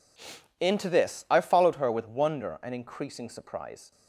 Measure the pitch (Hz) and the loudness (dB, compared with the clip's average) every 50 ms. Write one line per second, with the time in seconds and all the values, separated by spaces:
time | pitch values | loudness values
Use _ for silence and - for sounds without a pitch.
0 | _ _ _ - - - - - _ _ _ _ 170 180 208 202 - 185 165 160 | _ _ _ -20 -20 -18 -18 -20 _ _ _ _ 0 0 0 0 -2 2 4 4
1 | 98 92 - - - _ 143 165 - - 196 175 180 170 151 135 143 123 113 113 | 2 2 -2 -14 -2 _ 4 4 4 6 4 6 6 4 2 2 -2 0 0 -2
2 | 107 104 113 127 147 156 160 135 110 90 78 - - 123 127 123 120 - - - | -6 -6 -2 0 0 0 0 -4 -6 -8 -8 -8 -10 -10 -8 -10 -10 -14 -10 -10
3 | 147 131 - - 120 113 - - - - - 87 71 57 55 - - - _ _ | -10 -10 -8 -12 -14 -12 -14 -16 -14 -10 -10 -10 -10 -10 -14 -16 -18 -20 _ _
4 | _ | _